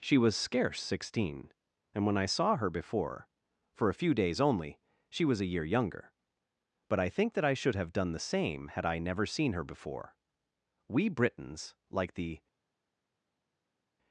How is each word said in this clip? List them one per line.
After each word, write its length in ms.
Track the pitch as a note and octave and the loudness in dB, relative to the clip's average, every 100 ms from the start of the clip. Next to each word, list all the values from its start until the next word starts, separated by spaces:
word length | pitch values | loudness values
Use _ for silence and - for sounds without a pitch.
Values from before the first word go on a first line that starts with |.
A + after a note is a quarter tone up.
She 160 | - C#3 | 4 6
was 180 | A#2 | 6
scarce 460 | - - B3 A3 - | 2 -2 0 0 -2
sixteen, 680 | - F#2+ - - F#2 C#2+ - _ _ _ _ | -6 -6 -4 -4 -4 -6 -14 _ _ _ _
and 140 | G#2 G#2 | 0 2
when 100 | G2+ | 2
I 80 | |
saw 300 | F#2+ - F3+ | 0 0 2
her 160 | F#3 G2+ | 2 0
before, 560 | E2+ - A2 D2 B1 - _ _ _ _ | -2 -2 -2 -2 -6 -16 _ _ _ _
for 160 | - A2 | 0 0
a 120 | F#2 | 2
few 160 | F3 | 0
days 260 | A#2+ F2+ E2 | 2 2 2
only, 380 | C#3+ G#2 D2 - _ _ _ | 2 2 -4 -12 _ _ _
she 120 | - | -2
was 160 | D#3+ G#2+ | 2 2
a 100 | F#2+ | 0
year 140 | F2 | -2
younger; 480 | D#2 A2+ G2+ - - _ _ _ _ _ _ _ _ | 2 0 0 -4 -16 _ _ _ _ _ _ _ _
but 100 | G2 | 2
I 80 | F2+ | 2
think 280 | - A3+ | 0 0
that 100 | G3+ | 2
I 80 | D3+ | 0
should 220 | C3 C#3+ | 2 2
have 180 | G2 F2 | 0 -2
done 180 | G2+ F2+ | 0 0
the 160 | D#2+ - | -2 -4
same 420 | F#3+ C#3 C#2+ D2 | -2 -2 -4 -6
had 140 | - | -4
I 140 | E2+ E2 | -2 -2
never 300 | E2+ F#2 G#2 | -2 -2 -2
seen 260 | - D3 | 0 0
her 100 | F2 | 0
before. 520 | C#2 C#2+ D#2 C2 - _ _ _ _ _ _ _ - | -6 -10 -10 -10 -12 _ _ _ _ _ _ _ -2
We 180 | A#2 A3 | 0 0
Britons, 680 | D3+ A#2+ - C2 D#2 - _ _ | 2 0 0 -12 -12 -14 _ _
like 240 | F#2+ F2+ | -4 -2
the 260 | - E2+ D#2 _ _ _ _ _ _ _ _ _ _ _ _ _ _ _ _ _ | -4 -6 -8 _ _ _ _ _ _ _ _ _ _ _ _ _ _ _ _ _